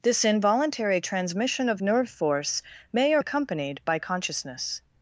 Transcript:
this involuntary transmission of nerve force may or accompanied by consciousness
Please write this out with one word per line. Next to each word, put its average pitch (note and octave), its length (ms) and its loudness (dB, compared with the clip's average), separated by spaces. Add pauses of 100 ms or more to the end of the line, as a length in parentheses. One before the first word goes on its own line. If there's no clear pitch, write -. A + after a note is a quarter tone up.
this A#3 220 2
involuntary G#3+ 720 2
transmission G3 680 -2
of G3+ 120 -2
nerve A3+ 300 2
force D3 520 -2 (300)
may C#4 220 2
or D4 80 4
accompanied D#3+ 680 -2
by D#3+ 120 2
consciousness D#3 840 -6 (180)